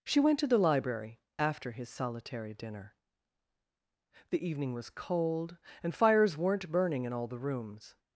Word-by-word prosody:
She 290 - +3
went 300 0 +5
to 295 - +2
the 245 -3 +6
library 125 - +1 0.2
after 150 -4 -1
his 120 0 -10
solitary 120 -3 -7
dinner. 105 -2 -12 1.3
The - - -1
evening 145 -6 -3
was 120 -1 -8
cold, 165 -1 -2 0.2
and 170 0 -3
fires 215 -6 +6
weren't 185 0 0
burning 170 -7 +1
in 120 - -5
all 120 0 -3
the 120 0 -9
rooms. 120 -6 -7
140 Hz, 155 wpm, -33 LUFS, 120-175 Hz, 1.3 s, the